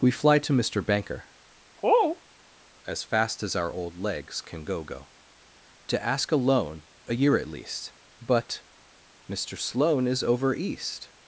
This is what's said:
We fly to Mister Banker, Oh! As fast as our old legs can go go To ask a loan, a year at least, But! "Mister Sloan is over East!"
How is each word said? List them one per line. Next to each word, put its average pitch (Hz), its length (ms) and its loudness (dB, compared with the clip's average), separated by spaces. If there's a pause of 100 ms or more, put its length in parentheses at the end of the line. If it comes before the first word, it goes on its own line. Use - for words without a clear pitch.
We 127 80 6
fly 147 300 6
to 147 140 0
Mister 113 280 2
Banker, 98 440 -2 (580)
Oh! 349 400 4 (640)
As - 160 -6
fast 113 400 0
as 98 120 -4
our 87 160 0
old 87 240 -6
legs 87 460 -6
can 78 240 -12
go 87 180 -4
go 65 260 -12 (800)
To 107 180 -2
ask 131 260 -2
a 143 100 4
loan, 95 440 0 (220)
a 127 60 -2
year 131 260 4
at 73 120 -2
least, - 460 -12 (260)
But! 117 420 0 (640)
"Mister 98 300 -8
Sloan 131 500 0
is 127 160 -2
over 123 320 2
East!" - 540 -8 (180)